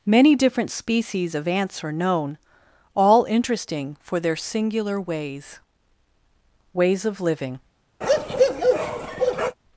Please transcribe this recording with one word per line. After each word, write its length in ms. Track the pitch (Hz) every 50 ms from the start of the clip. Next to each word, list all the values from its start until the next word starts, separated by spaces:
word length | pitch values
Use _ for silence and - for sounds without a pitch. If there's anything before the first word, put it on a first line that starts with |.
| _
Many 300 | 208 214 240 262 311 294
different 360 | 247 262 254 - - 208 185
species 640 | - - - - 226 233 220 - - 190 180 165 165
of 120 | 147 151
ants 360 | 175 175 196 196 185 - - -
are 80 | 156
known, 480 | 151 160 175 185 185 165 147 139 151 _ _ _ _ _ _ _ _ _ _ _ _
all 280 | 202 196 202 214 247 -
interesting 720 | - 214 233 240 - 240 202 - - 165 147 139 139 147 _
for 180 | _ - 190 170
their 160 | 165 165 160
singular 640 | - - - - 220 214 220 208 226 214 208 202 202
ways 600 | 185 175 160 156 151 143 139 143 - - - - _ _ _ _ _ _ _ _ _ _ _ _ _ _ _ _ _ _ _ _ _ _ _
ways 320 | 180 180 180 196 185 208
of 160 | 220 202 202
living. 400 | 185 170 156 - 139 131 127 131 _ _ _ _ _ _ _ _ - - 571 587 - - - 508 508 508 294 269 339 508 427 - - - - - - - - - 508 494 - - - 508 - _ _ _ _